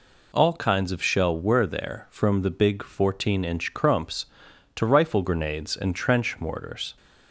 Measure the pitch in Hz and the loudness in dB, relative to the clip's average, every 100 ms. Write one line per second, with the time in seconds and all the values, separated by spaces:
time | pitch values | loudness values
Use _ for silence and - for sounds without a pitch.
0 | _ - _ - 165 165 - 98 92 92 | _ -20 _ 2 2 2 0 0 0 -2
1 | - 98 90 82 92 123 95 80 - - | 0 2 2 2 2 2 2 -2 -6 -10
2 | - - 107 101 92 - 104 101 - - | -14 -2 2 2 0 2 2 2 -10 0
3 | 98 - 107 98 87 85 - - 151 104 | 0 2 -2 0 -2 -4 -6 0 0 2
4 | 78 - - - - - _ - 113 143 | -2 -10 -12 -18 -20 -20 _ -4 2 2
5 | 160 107 90 85 76 78 78 - 98 87 | 4 0 0 -2 -2 -4 -8 -4 -4 -2
6 | - 123 113 - 80 - - - - - | 0 0 0 -6 -8 -6 -10 -10 -12 -12
7 | _ _ _ | _ _ _